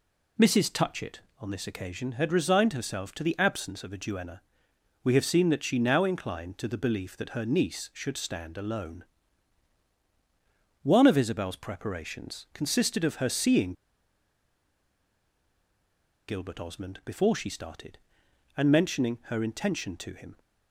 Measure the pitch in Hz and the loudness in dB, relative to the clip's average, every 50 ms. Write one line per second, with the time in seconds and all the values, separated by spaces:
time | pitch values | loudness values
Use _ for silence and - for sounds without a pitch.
0 | _ _ _ _ _ _ _ - 226 214 - 214 160 - _ - 165 - - - | _ _ _ _ _ _ _ 6 6 8 8 4 2 2 _ -2 -2 -2 -2 -10
1 | - - - - _ _ _ _ 113 98 101 92 - 104 - - 98 90 90 - | -10 -10 -12 -16 _ _ _ _ -10 -8 -8 -8 -8 -10 -10 -10 -10 -10 -8 -6
2 | 127 127 120 117 160 156 170 180 147 170 185 196 220 226 - 127 110 - - 98 | -6 -6 -2 -2 -2 2 2 0 4 4 4 4 4 4 0 -2 -6 -4 -6 -6
3 | 98 101 - - 156 165 - - 185 196 - - - - 101 - - 95 98 95 | -6 -8 -8 -2 -2 -2 0 2 0 0 0 -2 -10 -10 -10 -10 -10 -12 -12 -8
4 | - 113 101 90 90 87 87 - _ _ _ _ _ _ _ _ _ _ _ _ | -6 -6 -4 -4 -6 -10 -12 -16 _ _ _ _ _ _ _ _ _ _ _ _
5 | _ 127 123 135 139 - - 170 180 170 147 120 - - 131 123 117 120 135 160 | _ 4 4 4 4 4 4 4 4 4 2 2 0 -2 0 2 4 4 4 4
6 | 190 190 185 - - 117 90 82 85 90 - - - 110 113 104 - 123 113 98 | 2 2 -2 -4 -6 -8 -8 -8 -8 -12 -10 -8 -6 -6 -4 0 0 0 0 0
7 | 92 92 - - - - - 123 110 110 139 180 127 82 - - - - _ - | -4 -8 -10 -12 -12 -8 -6 -6 -2 0 2 2 2 0 -2 -10 -12 -12 _ -8
8 | - 139 131 - - - 101 85 82 80 82 98 98 104 113 110 90 80 85 90 | -8 -6 -6 -6 -6 -6 -8 -8 -8 -10 -10 -10 -8 -6 -6 -6 -8 -10 -12 -14
9 | - _ _ _ _ _ _ _ _ _ _ _ _ _ _ _ _ _ _ _ | -18 _ _ _ _ _ _ _ _ _ _ _ _ _ _ _ _ _ _ _
10 | _ _ _ _ _ _ _ _ _ _ _ _ _ _ _ _ _ 135 175 233 | _ _ _ _ _ _ _ _ _ _ _ _ _ _ _ _ _ 4 6 8
11 | 269 277 190 143 120 104 110 107 98 92 92 - - - 101 - - 110 90 85 | 8 8 8 6 2 2 0 -2 -2 -4 -6 -8 -10 -10 -10 -8 -6 -8 -6 -6
12 | 76 - - - - - - - - _ _ - 147 - - 247 233 - - 208 | -8 -10 -12 -12 -12 -14 -14 -16 -16 _ _ -6 -4 0 0 0 0 0 0 0
13 | 165 151 - - 135 120 - - - 254 254 190 101 90 90 _ _ _ _ _ | -2 -2 0 0 -2 -2 -2 0 2 4 4 4 2 0 -6 _ _ _ _ _
14 | _ _ _ _ _ _ _ _ _ _ _ _ _ _ _ _ _ _ _ _ | _ _ _ _ _ _ _ _ _ _ _ _ _ _ _ _ _ _ _ _
15 | _ _ _ _ _ _ _ _ _ _ _ _ _ _ _ _ _ _ _ _ | _ _ _ _ _ _ _ _ _ _ _ _ _ _ _ _ _ _ _ _
16 | _ _ _ _ _ - 110 95 87 92 85 - 87 85 - - 92 90 95 - | _ _ _ _ _ -6 -6 -6 -6 -8 -10 -10 -10 -10 -10 -10 -10 -12 -12 -12
17 | _ 107 98 - 185 220 202 - - 101 - - 85 82 78 - - - - - | _ -12 -2 2 2 2 2 2 -4 -8 -8 -8 -10 -12 -12 -14 -18 -18 -20 -20
18 | _ _ _ _ _ _ _ _ _ _ _ - 139 147 143 160 185 - - - | _ _ _ _ _ _ _ _ _ _ _ 2 4 6 6 6 6 2 0 0
19 | 127 117 117 - _ - 123 110 113 110 110 - - 202 190 - - 101 87 - | 0 0 -2 -6 _ -4 -2 -2 -2 -2 -4 -2 -2 -2 -2 -2 -6 -8 -10 -10
20 | - 95 87 - - 87 95 _ _ _ _ _ _ _ | -12 -14 -12 -14 -16 -18 -18 _ _ _ _ _ _ _